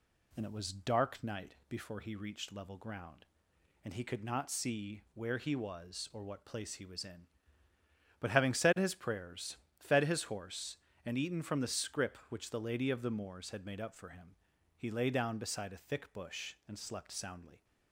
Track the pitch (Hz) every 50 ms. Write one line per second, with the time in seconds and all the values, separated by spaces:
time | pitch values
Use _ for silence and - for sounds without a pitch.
0 | _ _ _ _ _ _ - - 110 101 104 107 98 95 95 98 - - 117 117
1 | 135 135 - - - 113 104 95 - - - - _ _ 117 110 - - 110 98
2 | 98 113 107 98 104 104 101 - - - 98 101 95 92 98 95 - 110 107 98
3 | 87 85 73 - - _ _ _ _ _ _ _ _ _ _ _ _ 107 90 120
4 | 123 - 127 107 104 117 120 127 147 - - - - 127 113 107 101 101 104 104
5 | - _ _ 110 113 117 123 123 - 151 143 131 110 98 92 85 85 90 95 -
6 | - - - 107 101 98 98 98 _ - - 113 104 - - - 98 92 92 90
7 | - 98 87 87 87 _ _ _ _ - _ _ _ _ _ _ _ _ _ _
8 | _ _ - _ - 113 110 139 131 131 123 - - 165 175 180 190 185 - -
9 | - 123 110 98 90 87 87 - - - - - _ _ _ _ - - 147 143
10 | 147 147 170 - - - 110 98 87 95 - - - - - _ _ _ _ _
11 | _ 120 120 127 147 175 180 165 156 - 156 143 123 113 - - - - - 147
12 | 131 - - - - - 120 110 - - - 117 107 117 117 120 131 135 131 120
13 | 117 123 113 107 101 95 92 90 92 - - 104 90 101 101 95 110 110 - -
14 | - 90 - 90 87 85 92 _ _ _ _ _ _ _ _ _ - 113 107 117
15 | 123 131 127 131 120 117 113 107 98 - - - 101 98 95 92 - - 143 139
16 | - - _ 104 87 85 - - - - - _ _ - 107 - - - 113 95
17 | - - - - - 95 90 87 87 78 69 - _ _ _ _ _ _